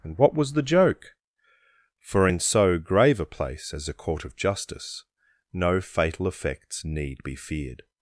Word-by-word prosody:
And 80 +1 -12
what 145 - +6
was 150 -3 -1
the 150 0 +1
joke? 175 +7 +3 0.8
For 95 -1 +2
in 90 -2 +2
so 95 -5 +4
grave 100 - +4
a - - -3
place - - -8
as 75 +2 -8
a 75 - -6
Court - - -6
of - - -14
Justice 100 +1 -4 0.5
no 90 0 +1
fatal 90 0 -2
effects 90 - -6
need 75 -4 -7
be 70 - -8
feared. 70 -2 -9
90 Hz, 165 wpm, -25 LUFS, 80-105 Hz, 0.8 s, what